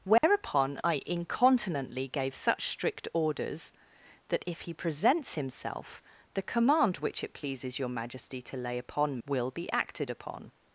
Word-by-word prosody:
Whereupon 205 - +4
I 165 -5 +2
incontinently 170 - +2
gave 135 0 -2
such - - +2
strict - - -2
orders, 155 -3 0 0.6
that, - - 0
if 175 -2 -5
he 170 - -7
presents 170 - +2
himself, 135 -4 -3 0.3
the 195 - 0
command 240 - +4
which - - -2
it - - -7
pleases 135 -3 -4
your 130 -2 -2
Majesty 125 +2 -5
to 130 - -8
lay 125 -1 -3
upon 140 +2 -1
will 130 -2 -1
be 170 +5 -6
acted 145 -5 -1
upon. 120 - -9
145 Hz, 145 wpm, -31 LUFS, 130-175 Hz, 0.6 s, Whereupon